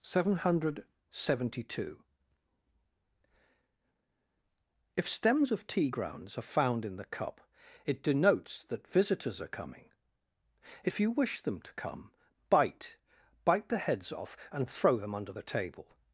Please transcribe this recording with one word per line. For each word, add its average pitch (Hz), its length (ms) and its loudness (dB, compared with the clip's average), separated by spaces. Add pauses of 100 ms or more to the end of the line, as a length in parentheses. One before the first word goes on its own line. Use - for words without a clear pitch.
Seven 185 340 2
hundred 160 480 2 (240)
seventy 123 600 -2
two. 80 340 -8 (3000)
If 180 100 0
stems 269 460 2
of - 160 -4
tea 147 220 2
grounds 92 500 -6
are - 160 -10
found 123 320 2
in 95 120 -8
the 98 80 -10
cup, - 440 -8 (340)
it - 200 -4
denotes 147 600 2
that - 220 -8
visitors 175 540 0
are 78 60 -8
coming. - 420 -12 (960)
If - 160 -2
you 208 100 2
wish 240 320 0
them 92 200 -4
to - 120 -20
come, - 400 -10 (380)
bite - 460 2 (460)
bite 190 260 2
the 220 100 0
heads - 340 -2
off - 240 -10 (140)
and 135 180 -4
throw 139 280 4
them 104 180 -6
under 101 180 -6
the 101 120 -10
table. 95 460 -6 (240)